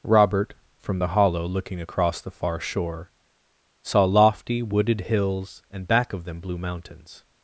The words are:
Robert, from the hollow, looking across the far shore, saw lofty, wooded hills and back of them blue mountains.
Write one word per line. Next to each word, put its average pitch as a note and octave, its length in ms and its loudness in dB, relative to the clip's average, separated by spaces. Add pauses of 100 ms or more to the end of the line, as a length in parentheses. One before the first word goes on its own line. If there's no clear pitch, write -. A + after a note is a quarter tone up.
Robert, G#2 520 2 (240)
from F#2+ 200 -4
the F2+ 100 0
hollow, F2 380 2
looking F#2 360 -6
across F2 400 -2
the F#2 100 -12
far E2+ 260 -4
shore, E2 540 -6 (680)
saw G2 240 2
lofty, G#2+ 560 4
wooded G#2 400 0
hills G2 680 -2
and F#2+ 180 -10
back A#2+ 260 2
of F2 100 -8
them E2+ 160 -10
blue F2+ 180 -6
mountains. E2+ 680 -10 (180)